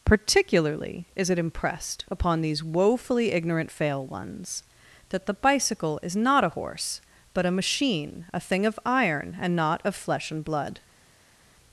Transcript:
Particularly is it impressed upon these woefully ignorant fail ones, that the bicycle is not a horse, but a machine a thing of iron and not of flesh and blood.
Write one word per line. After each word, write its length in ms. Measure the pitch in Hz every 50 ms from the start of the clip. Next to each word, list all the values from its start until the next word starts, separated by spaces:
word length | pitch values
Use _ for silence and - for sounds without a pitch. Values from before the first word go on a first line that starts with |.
| _
Particularly 1000 | - 214 202 - - - 392 381 - - 170 156 147 147 160 170 - - - 175 _ -
is 140 | - 190 175
it 100 | 185 170
impressed 640 | 165 165 - - - 143 - - - - - - - -
upon 320 | 196 - - 175 165 160
these 220 | 160 156 151 151 160
woefully 680 | 160 156 175 190 208 247 240 - - 254 240 233 208
ignorant 400 | - 175 165 170 165 160 156 147
fail 360 | - - 160 147 139 139 131
ones, 580 | 131 139 98 - - - - 185 - - - - _ _ - - - - - - _
that 180 | - 185 -
the 60 | -
bicycle 680 | 196 - - 269 277 262 - - 220 - - 156 151 -
is 120 | - 175 170
not 300 | 208 226 254 277 277 220
a 60 | 165
horse, 520 | - - - 67 - 160 - - - - _ _ - - _ _
but 140 | _ 185 180
a 60 | 180
machine 760 | 180 190 185 - - - 285 269 202 156 147 151 - - 165 -
a 80 | - 175
thing 260 | - - 190 185 202
of 120 | 220 220 - -
iron 520 | 240 254 262 240 180 151 143 - - 170 185
and 160 | - 180 175
not 280 | 170 160 151 165 - -
of 100 | 208 -
flesh 360 | - - - 151 131 - -
and 120 | 156 156 147
blood. 360 | 156 156 147 147 - - - _ _ _ _ _ _ _ _ _ _ _ _ _ _ _ _ _ _